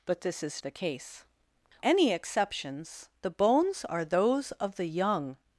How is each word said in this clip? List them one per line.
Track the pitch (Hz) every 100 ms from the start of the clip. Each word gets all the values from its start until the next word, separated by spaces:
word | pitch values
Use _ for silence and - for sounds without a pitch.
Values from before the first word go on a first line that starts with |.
But | - 175
this | 185 -
is | 151 -
the | 139
case. | - 180 135 - - _ _ _ _ _ _
Any | - 381 285
exceptions, | 170 - 220 196 - 139 139 160 - - _
the | 190
bones | 165 202 269 381 381 -
are | 170
those | 160 180 214 277 269
of | - 202 190
the | 175
young. | 160 196 190 135 135 _